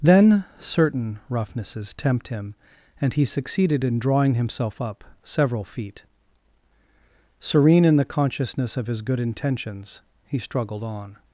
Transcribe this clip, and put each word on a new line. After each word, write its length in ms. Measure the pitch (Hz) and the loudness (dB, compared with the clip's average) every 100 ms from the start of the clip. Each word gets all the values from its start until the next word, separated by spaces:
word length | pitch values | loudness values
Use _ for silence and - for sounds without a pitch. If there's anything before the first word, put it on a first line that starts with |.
Then, 420 | 147 190 214 208 185 _ | 8 8 8 6 0 _
certain 600 | - - 156 135 113 104 _ | -4 0 2 0 -6 -8 _
roughnesses 640 | 123 107 120 101 110 104 | -4 -4 -6 -8 -10 -12
tempt 360 | - 143 123 - | -4 -2 -2 -4
him, 260 | 110 101 - _ _ _ _ | -10 -10 -14 _ _ _ _
and 140 | 139 | -2
he 120 | 151 | 0
succeeded 580 | 139 - 127 - 180 143 | -2 -2 -4 -2 0 0
in 160 | 127 117 | 0 -2
drawing 360 | 127 135 139 | 0 2 2
himself 460 | 120 117 - 117 - | 0 -2 -4 -6 -6
up 220 | 120 101 - - | -10 -10 -20 -20
several 400 | - - 139 117 | -6 -2 0 -2
feet. 400 | 95 - 101 - _ _ _ _ _ _ _ _ _ _ _ _ _ _ | -6 -10 -10 -12 _ _ _ _ _ _ _ _ _ _ _ _ _ _
Serene 460 | - 156 147 175 170 | 0 4 6 8 6
in 120 | 151 | 4
the 80 | 135 | 2
consciousness 720 | - 139 - 131 - 123 - | 0 -2 -2 -6 -4 -4 -4
of 100 | 110 | -6
his 140 | 113 | -6
good 180 | 110 127 | -4 -4
intentions, 840 | 117 113 139 131 117 98 95 - _ _ _ | -4 -4 -4 -4 -6 -12 -14 -18 _ _ _
he 120 | 135 | -8
struggled 460 | - 135 107 107 | -4 -6 -6 -8
on. 340 | 113 107 101 104 _ | -8 -10 -12 -20 _